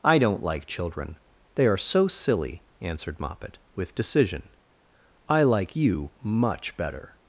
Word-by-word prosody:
I 160 Hz, +1 st, +8 dB
don't 110 Hz, -, +3 dB
like 80 Hz, -4 st, -3 dB
children. 80 Hz, -3 st, -7 dB, 0.3 s
They 135 Hz, -, +5 dB
are 100 Hz, -3 st, +4 dB
so 190 Hz, -, +4 dB
silly," 195 Hz, +1 st, -1 dB, 0.2 s
answered 85 Hz, -3 st, -7 dB
Moppet, -, -, -10 dB, 0.2 s
with -, -, -6 dB
decision." -, -, +1 dB, 0.8 s
I 155 Hz, 0 st, +5 dB
like 110 Hz, -6 st, +3 dB
you 75 Hz, -, +1 dB
much 110 Hz, -1 st, -1 dB
better." -, -, -7 dB
105 Hz, 140 wpm, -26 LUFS, -, 0.8 s, I